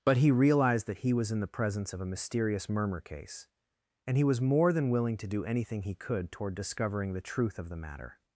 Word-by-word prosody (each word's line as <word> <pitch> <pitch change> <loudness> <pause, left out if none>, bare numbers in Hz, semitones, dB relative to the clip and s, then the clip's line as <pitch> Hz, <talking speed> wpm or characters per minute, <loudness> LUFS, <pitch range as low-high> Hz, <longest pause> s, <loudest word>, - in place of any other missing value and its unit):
But 135 -2 +5
he 145 +3 +7
realized 130 -4 +5
that 105 -2 -6
he 125 -1 +1
was 115 -2 0
in 110 -1 -1
the 100 - -3
presence 105 -1 -3
of 95 - -8
a - - -5
mysterious 105 +2 -2
murmur 105 -5 -2
case, - - -13 0.6
and 130 0 +1
he 145 - +5
was 135 -4 +3
more 150 +7 +5
than 150 -6 +1
willing 120 -2 +1
to 105 - -9
do 105 +1 -3
anything 115 -2 -3
he 100 0 -6
could 90 -1 -5
toward 100 -3 -6
discovering 100 0 -3
the 95 - -6
truth 115 0 -3
of 85 -2 -9
the 85 - -10
matter. 70 -6 -13
105 Hz, 230 wpm, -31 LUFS, 95-125 Hz, 0.6 s, he